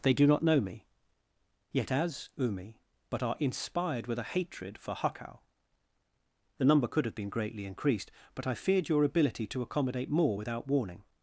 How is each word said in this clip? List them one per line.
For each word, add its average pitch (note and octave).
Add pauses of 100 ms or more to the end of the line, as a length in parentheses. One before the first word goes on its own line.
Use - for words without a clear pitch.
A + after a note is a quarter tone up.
"They C3+
do C#3+
not D3
know D#3+
me G#2 (840)
yet B2+
as D3
Umi, G#2+ (300)
but A#2+
are A#2+
inspired C#3
with A#2
a A2+
hatred G#2+
for -
Hakau. - (1200)
The C3+
number C#3
could -
have A2
been G2+
greatly G#2+
increased, G2+ (240)
but B2+
I B2+
feared F#3+
your D3
ability C#3+
to -
accommodate B2+
more C#3+
without A#2
warning." G#2 (180)